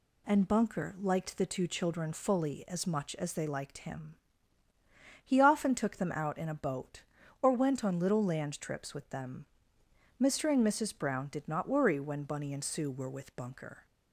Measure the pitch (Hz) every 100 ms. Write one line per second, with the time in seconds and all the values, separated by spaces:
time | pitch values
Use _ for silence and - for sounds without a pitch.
0 | _ _ - 202 190 214 226 - 160 185
1 | 196 185 - - 190 - 175 - 170 170
2 | 156 - - 190 156 135 - 180 185 151
3 | 143 - 175 - 156 139 139 - 156 156
4 | 156 156 _ _ _ _ _ _ _ -
5 | - - _ 262 277 302 285 254 208 -
6 | 180 - 151 - 160 156 147 131 - -
7 | _ _ - _ 262 247 269 262 214 175
8 | 185 214 202 156 147 143 - 139 - 143
9 | - 135 127 131 147 _ _ _ _ _
10 | _ _ 262 - 311 277 214 - 214 -
11 | 143 131 139 151 147 160 - 277 247 143
12 | 143 147 143 147 143 139 - - 147 131
13 | 131 135 - - 123 135 117 - _ _
14 | _